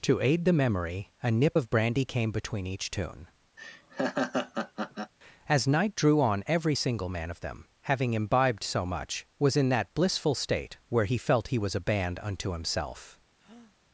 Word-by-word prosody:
To 135 - +3
aid 165 +7 +3
the 175 -6 +5
memory, 95 -5 -1
a 120 - 0
nip 140 +9 +4
of 135 -9 +2
brandy 120 +4 +2
came 120 -3 -1
between 105 -3 -5
each 95 +1 -4
tune. - - -7 2.2
As 145 -5 +4
night 185 +10 +3
drew 150 -2 +5
on 100 -7 +2
every 160 -1 +2
single 120 -8 -1
man 85 -2 -6
of 85 - -10
them, - - -11
having 135 -4 0
imbibed 115 +1 +2
so - - -1
much, 90 0 -5
was 140 0 +3
in 135 -3 +4
that 130 - 0
blissful 165 -3 +2
state - - -3
where 115 -3 +2
he 120 +4 0
felt 115 +1 +1
he 125 - 0
was 100 -2 -2
a 105 - -1
band 90 -2 -1
unto 95 -2 -5
himself. 80 -2 -5
120 Hz, 170 wpm, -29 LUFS, 100-140 Hz, 2.2 s, the